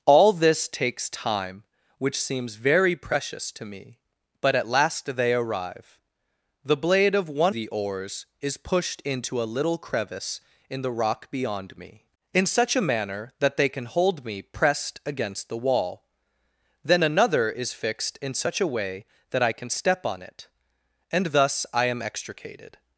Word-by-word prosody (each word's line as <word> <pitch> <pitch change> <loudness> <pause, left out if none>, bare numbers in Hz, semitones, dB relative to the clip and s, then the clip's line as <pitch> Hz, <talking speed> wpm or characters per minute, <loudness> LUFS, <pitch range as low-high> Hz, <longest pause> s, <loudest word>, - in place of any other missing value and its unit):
All 155 +9 +10
this 160 -2 +4
takes 125 - -2
time 95 -1 -4 0.4
which 135 +1 -1
seems 125 -5 -3
very 175 - +4
precious 145 - -3
to - - -13
me; 110 +4 -15 0.4
but 135 -1 +4
at 125 - +1
last 140 +2 +2
they 120 -1 +3
arrive. 110 -7 -5 0.7
The 150 - +3
blade 190 +6 +4
of 200 -5 +1
one 160 +6 +2
the 110 -1 -5
oars 100 -2 -5
is 140 0 -3
pushed 180 -2 -2
into 125 -3 -3
a 110 -1 -4
little 160 +7 0
crevice - - -5 0.3
in 130 - -6
the 130 -1 -3
rock 115 -2 -2
beyond 105 -8 -5
me 105 +5 -19 0.3
in 185 +1 +5
such 240 +6 +3
a - - +1
manner 105 +2 -3
that 140 -1 +2
they 140 - +5
can 135 -2 -8
hold 175 +2 0
me 105 -4 -7
pressed 145 +8 0
against 105 -9 -5
the 115 - -5
wall. 125 -7 -1 0.8
Then 175 +2 +5
another 155 - +4
is 125 0 -4
fixed 110 0 -3
in 135 -1 -5
such - - -1
a - - +3
way 95 +1 -4 0.3
that 130 - +1
I 120 -2 +4
can 125 +2 -11
step 185 +9 +1
on 90 - -4
it; - - -17 0.6
and 180 +2 +2
thus 140 -3 +3
I 120 +1 +3
am 120 -1 -2
extricated. 110 - -9
130 Hz, 165 wpm, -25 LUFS, 110-155 Hz, 0.8 s, All